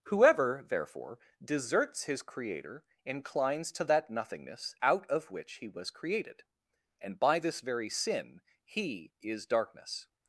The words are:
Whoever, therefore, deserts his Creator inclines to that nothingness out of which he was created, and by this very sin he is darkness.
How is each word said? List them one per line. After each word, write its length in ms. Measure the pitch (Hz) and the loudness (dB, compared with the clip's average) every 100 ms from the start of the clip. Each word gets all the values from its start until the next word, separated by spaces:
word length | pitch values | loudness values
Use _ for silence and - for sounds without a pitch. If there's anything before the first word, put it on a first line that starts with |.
Whoever, 600 | - 202 269 208 127 135 123 | -2 8 8 8 2 0 -2
therefore, 520 | 87 76 - 62 117 _ _ | -2 -2 -8 -12 -14 _ _
deserts 600 | - 147 117 175 285 - | -2 -2 2 2 2 -4
his 180 | - 135 | -4 -6
Creator 640 | - - 117 78 71 135 _ _ | -6 -6 -4 -4 -6 -14 _ _
inclines 680 | - 139 - 147 135 151 165 | -8 -8 -4 0 0 0 -6
to 100 | - | -4
that 260 | 156 151 - | 4 4 4
nothingness 640 | 113 - 80 67 - - - | -6 -4 -8 -10 -12 -12 2
out 280 | 127 190 - | 4 4 2
of 220 | 156 - | -2 -2
which 240 | 92 - | -10 -10
he 140 | - 110 | -12 -10
was 220 | 87 90 | -8 -10
created, 520 | - 160 214 - - _ _ _ _ _ _ | -8 -4 -4 -6 -14 _ _ _ _ _ _
and 200 | 98 92 | -10 2
by 200 | 135 165 | 4 4
this 220 | 160 - | 0 -2
very 280 | 123 120 107 | -4 -4 -2
sin 520 | - - 156 73 65 _ _ | -4 -2 -2 -4 -18 _ _
he 480 | _ - 190 95 80 _ | _ -4 -4 -6 -12 _
is 240 | 107 110 | -6 -6
darkness. 640 | - 117 104 - - - - _ | 2 2 2 -8 -12 -12 -12 _